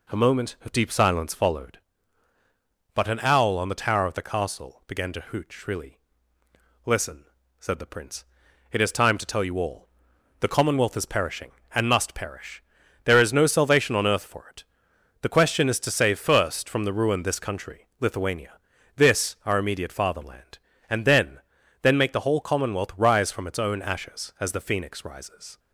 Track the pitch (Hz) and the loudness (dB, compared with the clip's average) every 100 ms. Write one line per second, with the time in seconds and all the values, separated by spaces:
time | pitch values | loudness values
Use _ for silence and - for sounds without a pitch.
0 | _ 101 120 131 117 - - 123 107 - | _ 2 2 2 -4 -10 -4 -2 -2 2
1 | 101 87 80 - 95 76 64 - _ _ | 2 2 -4 0 0 0 -10 -20 _ _
2 | _ _ _ _ _ _ _ _ _ - | _ _ _ _ _ _ _ _ _ -4
3 | 104 113 131 143 110 92 92 98 - 107 | -2 -2 2 4 4 0 -4 -4 0 0
4 | 92 90 - 110 98 - 67 _ - - | 0 -4 -6 -4 -4 -6 -14 _ -12 -8
5 | 90 85 - 110 - - - 92 69 _ | -6 -8 -10 -10 -10 -14 -8 -8 -8 _
6 | _ _ _ _ _ _ _ _ - 117 | _ _ _ _ _ _ _ _ -2 -2
7 | - 71 _ _ _ _ - 90 87 - | -2 -10 _ _ _ _ -8 -6 -8 -14
8 | 69 - _ _ _ _ _ 110 107 - | -12 -16 _ _ _ _ _ 0 0 4
9 | 117 104 - 110 92 90 82 62 _ _ | 2 2 -2 -4 -2 -2 -4 -6 _ _
10 | _ _ _ _ - - 151 139 117 107 | _ _ _ _ 0 2 2 2 0 -2
11 | - 107 85 - 78 _ _ 117 117 117 | -4 -2 -4 -8 -16 _ _ -2 2 2
12 | - - 85 - - - _ _ _ _ | 0 -8 -12 -12 -18 -18 _ _ _ _
13 | - 120 117 135 156 - 139 143 - 107 | 4 6 6 4 4 4 4 4 4 2
14 | 101 101 - - - - _ _ _ _ | 2 0 -2 -20 -20 -20 _ _ _ _
15 | _ _ - 160 160 - 135 117 - - | _ _ 0 2 2 2 0 0 -4 0
16 | 110 98 - 139 85 - - 113 104 98 | 2 2 2 2 2 -4 -6 -4 -2 0
17 | 110 95 90 - - 98 - - _ _ | 0 0 -2 -6 -6 -8 -10 -18 _ _
18 | 117 101 95 87 - - _ _ _ - | -4 -2 -4 -4 -12 -20 _ _ _ 4
19 | 143 107 - - 107 101 101 95 85 - | 4 4 -2 -6 -2 0 0 -4 -6 -2
20 | 98 80 71 64 _ - _ _ _ 113 | -2 -2 -12 -20 _ -20 _ _ _ 0
21 | 113 139 82 67 _ _ _ _ 131 139 | 4 4 2 -8 _ _ _ _ 2 4
22 | 135 107 135 147 - 147 127 95 101 95 | 0 0 -2 -2 0 0 0 -2 -6 2
23 | 113 110 98 - 90 - 107 101 90 92 | 4 4 0 -4 -8 -4 -2 -4 -4 -8
24 | - - - _ 95 95 - 101 85 - | -8 -14 -16 _ -6 -6 -4 -6 -6 -14
25 | - 67 - - - - _ | -14 -16 -18 -20 -20 -20 _